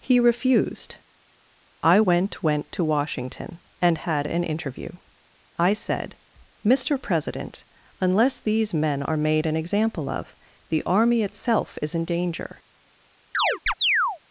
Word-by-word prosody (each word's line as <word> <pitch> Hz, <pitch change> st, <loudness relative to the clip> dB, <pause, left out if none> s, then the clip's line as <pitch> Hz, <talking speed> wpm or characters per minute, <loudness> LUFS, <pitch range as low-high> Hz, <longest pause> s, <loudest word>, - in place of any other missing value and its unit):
He 250 Hz, -1 st, +3 dB
refused. 240 Hz, +2 st, +1 dB, 0.9 s
I 175 Hz, +6 st, +6 dB
went 185 Hz, 0 st, +1 dB
went 150 Hz, -3 st, -1 dB
to 175 Hz, -, -1 dB
Washington 150 Hz, +1 st, -3 dB, 0.2 s
and 170 Hz, -2 st, +4 dB
had 150 Hz, -4 st, -2 dB
an 170 Hz, +3 st, -1 dB
interview. 155 Hz, -4 st, -6 dB, 0.7 s
I 175 Hz, +4 st, +3 dB
said: 215 Hz, -, -4 dB, 0.5 s
'Mister 260 Hz, +5 st, +3 dB
President, 165 Hz, -, -4 dB, 0.3 s
unless 210 Hz, +8 st, +3 dB
these 215 Hz, -3 st, 0 dB
men 150 Hz, -2 st, 0 dB
are 155 Hz, +3 st, -1 dB
made 155 Hz, +1 st, +1 dB
an 155 Hz, 0 st, 0 dB
example 175 Hz, -1 st, -1 dB
of, -, -, -6 dB, 0.3 s
the 160 Hz, -1 st, 0 dB
army 225 Hz, +5 st, +3 dB
itself 220 Hz, +3 st, -1 dB
is 150 Hz, +2 st, -4 dB
in 165 Hz, 0 st, -1 dB
danger. 175 Hz, 0 st, -4 dB
175 Hz, 120 wpm, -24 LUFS, 155-220 Hz, 0.9 s, I